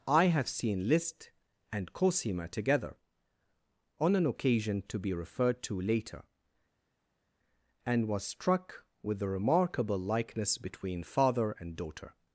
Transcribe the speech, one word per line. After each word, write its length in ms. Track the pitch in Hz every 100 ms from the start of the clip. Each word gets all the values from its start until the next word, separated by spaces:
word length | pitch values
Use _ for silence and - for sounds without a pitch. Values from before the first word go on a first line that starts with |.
| -
I 180 | 151
have 240 | 185 160 127
seen 400 | - 117 95 98
Liszt 440 | 165 - - - _ _ _ _
and 180 | 107 92
Cosima 560 | - 185 170 117 90 85
together, 480 | - 110 143 95 - _ _ _ _ _ _ _ _ _ _
on 180 | 165 196
an 100 | 160
occasion 560 | - 135 117 107 101 -
to 100 | 107
be 140 | 95
referred 500 | 85 82 - 123 120
to 160 | - 98
later, 440 | 95 113 - - - _ _ _ _ _ _ _ _ _ _ _ _ _ _ _
and 240 | 123 120 110
was 160 | 101
struck 640 | - - - 185 180 - _ _
with 160 | 104 101
the 100 | 98
remarkable 680 | 95 107 165 180 - 107 98
likeness 580 | 92 113 117 113 104 -
between 460 | 90 - 95 90
father 540 | 85 - 135 123 110 -
and 160 | 85
daughter. 400 | 80 80 - - _ _